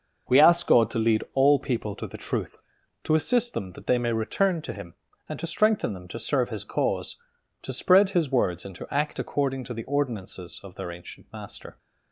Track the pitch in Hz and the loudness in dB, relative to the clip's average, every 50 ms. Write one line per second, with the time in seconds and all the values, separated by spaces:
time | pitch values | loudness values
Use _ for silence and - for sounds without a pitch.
0 | _ _ _ _ _ - 127 135 151 170 175 - - - 151 120 113 110 - 117 | _ _ _ _ _ 4 6 8 8 8 6 4 2 4 4 4 4 4 0 0
1 | 110 117 110 113 - _ _ 131 135 143 147 135 - - 127 113 - 107 101 - | 2 2 2 2 0 _ _ 2 4 4 4 2 2 -2 -4 -2 -2 -6 -6 -6
2 | 117 95 - - - - - 110 92 - - - _ _ _ _ _ _ _ _ | -6 -8 -8 -10 -4 -2 -2 -2 -2 -4 -12 -20 _ _ _ _ _ _ _ _
3 | _ - 156 156 - - 247 240 - - - 226 95 92 - - - - 127 123 | _ 0 2 2 2 2 2 2 0 0 -4 -4 -6 -6 -10 -8 0 0 0 2
4 | 120 117 113 113 110 _ - - 196 196 180 165 - - 107 104 92 85 - _ | 2 0 0 0 -2 _ 0 0 0 2 2 -2 -4 -6 -6 -6 -8 -10 -12 _
5 | _ _ _ _ _ - 156 131 - - - - 214 220 220 - - 123 101 90 | _ _ _ _ _ -10 -6 -4 -4 -4 2 2 4 2 4 2 0 -4 -2 -4
6 | 90 90 - 117 - - 151 135 123 - 113 101 - - - 147 139 117 98 90 | -8 -8 -6 -6 -2 0 0 0 0 0 -2 -6 -6 -4 -2 0 0 0 0 -2
7 | 90 - - _ _ _ _ _ _ _ _ _ - - 135 - - - 180 190 | -4 -8 -10 _ _ _ _ _ _ _ _ _ -8 -4 -4 -4 2 4 6 6
8 | 202 185 - 175 156 131 131 123 107 92 87 - - 101 90 - - - 147 143 | 6 4 2 0 0 2 2 2 2 2 0 -4 -8 -10 -8 -10 -8 -4 -2 -2
9 | 151 - - - 123 - - 143 143 135 135 135 123 - 117 110 107 - 143 143 | -2 -2 -4 -8 -8 -4 -2 0 0 0 -2 -4 -6 -6 -6 -6 -4 -2 0 0
10 | 143 127 117 101 90 - - - 90 82 - - - 95 92 - 95 87 87 90 | 0 0 -2 -6 -6 -8 -8 -8 -8 -8 -10 -10 -10 -10 -8 -6 -6 -6 -6 -8
11 | 92 - - - 104 _ - 107 104 98 - - - - - _ _ _ _ _ | -10 -14 -16 -16 -16 _ -10 -10 -10 -8 -10 -10 -10 -12 -14 _ _ _ _ _
12 | _ _ | _ _